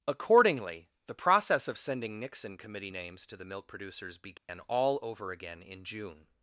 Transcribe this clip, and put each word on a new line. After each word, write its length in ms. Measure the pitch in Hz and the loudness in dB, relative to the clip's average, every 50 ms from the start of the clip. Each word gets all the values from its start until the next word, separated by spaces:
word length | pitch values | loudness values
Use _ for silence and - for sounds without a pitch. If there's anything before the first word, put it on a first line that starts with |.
| _ | _
Accordingly, 800 | - 139 - - - 220 240 233 214 156 123 104 90 82 82 85 _ _ _ _ | -2 -2 -2 6 8 10 10 10 8 4 2 -2 -6 -8 -10 -14 _ _ _ _
the 80 | - 113 | -14 -12
process 540 | - - 180 185 208 202 - 175 139 - | 0 4 6 6 6 6 4 2 2 2
of 100 | - 113 | -4 -6
sending 420 | - - 147 135 127 117 107 107 107 | -6 -4 -4 -4 -4 -4 -6 -6 -8
Nixon 380 | 120 135 - - - 104 98 | -10 -10 -10 -12 -12 -12 -12
committee 320 | 90 - 110 104 101 98 | -14 -14 -12 -10 -10 -10
names 400 | 98 95 92 87 87 90 92 - | -8 -10 -10 -10 -10 -12 -16 -16
to 80 | - 107 | -18 -16
the 80 | 92 92 | -14 -12
milk 240 | 92 98 98 - | -10 -10 -10 -10
producers 500 | - - 95 98 95 - - 101 90 87 | -12 -14 -12 -12 -12 -12 -12 -14 -14 -14
began 440 | 87 - 98 87 - _ - 87 87 | -14 -18 -18 -18 -18 _ -14 -14 -14
all 360 | - - 120 123 131 139 139 139 | -6 -2 0 2 2 2 2 0
over 320 | - 113 110 98 104 92 92 | -4 -8 -8 -8 -8 -10 -10
again 280 | 85 90 85 85 85 | -10 -10 -12 -12 -14
in 220 | 90 92 95 92 92 | -16 -16 -16 -12 -12
June. 460 | - 107 107 104 92 78 76 78 _ _ _ | -10 -10 -8 -10 -10 -12 -16 -20 _ _ _